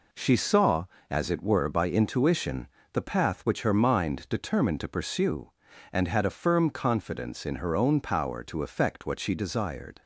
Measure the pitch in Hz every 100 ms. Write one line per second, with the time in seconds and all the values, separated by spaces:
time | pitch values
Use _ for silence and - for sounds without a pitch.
0 | _ - - 123 - 202 175 82 92 -
1 | _ 73 73 85 98 98 73 82 87 90
2 | 110 127 143 170 - 65 64 _ _ -
3 | - 196 135 90 - 104 113 101 120 113
4 | 80 67 - 110 - 214 117 73 - 90
5 | - - 185 73 58 _ _ - - 92
6 | 90 104 95 - 170 170 165 - 131 113
7 | - 64 60 - 73 65 85 82 127 147
8 | - 85 69 58 60 80 69 - 127 -
9 | - 69 - 85 95 117 95 65 - -